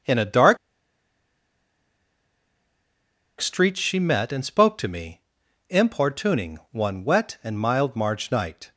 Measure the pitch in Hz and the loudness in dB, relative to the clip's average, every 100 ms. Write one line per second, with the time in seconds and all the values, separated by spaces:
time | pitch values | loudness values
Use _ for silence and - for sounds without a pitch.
0 | - 123 101 123 147 240 _ _ _ _ | 0 0 2 6 6 6 _ _ _ _
1 | _ _ _ _ _ _ _ _ _ _ | _ _ _ _ _ _ _ _ _ _
2 | _ _ _ _ _ _ _ _ _ _ | _ _ _ _ _ _ _ _ _ _
3 | _ _ _ - - - 185 190 - 185 | _ _ _ -10 -8 0 0 0 -4 -2
4 | 175 113 117 135 131 - 214 214 101 87 | 0 0 -2 -6 -4 2 2 2 -8 -8
5 | 82 82 _ _ _ _ _ 180 226 - | -12 -18 _ _ _ _ _ 0 0 0
6 | 143 139 208 151 82 78 _ 117 104 95 | -2 0 -2 -2 -4 -12 _ -4 -2 -2
7 | 101 190 226 - 113 107 113 127 143 117 | 0 0 -2 -10 -8 -2 0 0 -2 -2
8 | 107 107 - 123 85 - - | -4 -4 -4 -4 -4 -10 -20